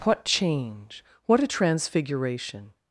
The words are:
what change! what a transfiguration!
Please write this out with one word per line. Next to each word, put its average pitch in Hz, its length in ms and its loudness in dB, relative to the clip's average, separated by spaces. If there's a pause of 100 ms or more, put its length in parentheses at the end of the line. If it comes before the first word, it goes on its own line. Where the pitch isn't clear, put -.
what - 220 2
change! 120 800 -2 (220)
what 240 160 6
a 277 60 2
transfiguration! 135 1300 -2 (180)